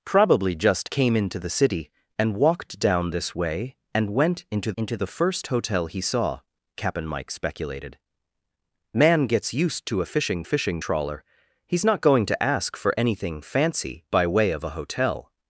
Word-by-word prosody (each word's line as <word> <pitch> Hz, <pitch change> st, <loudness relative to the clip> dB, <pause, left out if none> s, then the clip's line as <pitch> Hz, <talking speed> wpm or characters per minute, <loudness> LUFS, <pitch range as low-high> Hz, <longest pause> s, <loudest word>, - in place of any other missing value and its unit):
"Probably 145 Hz, -, +5 dB
just 80 Hz, -, +2 dB
came 125 Hz, -4 st, +2 dB
into 100 Hz, -4 st, -1 dB
the 90 Hz, 0 st, -6 dB
city 85 Hz, -, +1 dB, 0.3 s
and 110 Hz, -1 st, +1 dB
walked 150 Hz, -, +1 dB
down 90 Hz, -4 st, +2 dB
this 85 Hz, +1 st, -3 dB
way 95 Hz, -, -3 dB, 0.2 s
and 110 Hz, -1 st, 0 dB
went 165 Hz, +8 st, +1 dB
into 105 Hz, 0 st, -2 dB
into 115 Hz, +1 st, -3 dB
the 100 Hz, -3 st, -3 dB
first 180 Hz, -, -1 dB
hotel 110 Hz, -, -1 dB
he 95 Hz, +3 st, -7 dB
saw," 90 Hz, -, -1 dB, 0.4 s
Cap'n 80 Hz, -, -4 dB
Mike 70 Hz, -4 st, -7 dB
speculated. 70 Hz, -, -6 dB, 1.0 s
"Man 155 Hz, -2 st, +6 dB
gets 115 Hz, -1 st, 0 dB
used 160 Hz, +3 st, -1 dB
to 100 Hz, -5 st, -1 dB
a -, -, 0 dB
fishing 115 Hz, -, -1 dB
fishing 90 Hz, -, -1 dB
trawler, 75 Hz, -1 st, -3 dB, 0.4 s
he's 175 Hz, +2 st, -1 dB
not 220 Hz, -2 st, +4 dB
going 135 Hz, -8 st, +5 dB
to -, -, 0 dB
ask -, -, 0 dB
for -, -, 0 dB
anything 100 Hz, -9 st, -1 dB
fancy 150 Hz, -, -1 dB
by 90 Hz, -, +4 dB
way 105 Hz, +5 st, +3 dB
of -, -, -5 dB
a -, -, -4 dB
hotel." -, -, -3 dB
110 Hz, 170 wpm, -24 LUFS, 85-140 Hz, 1.0 s, Man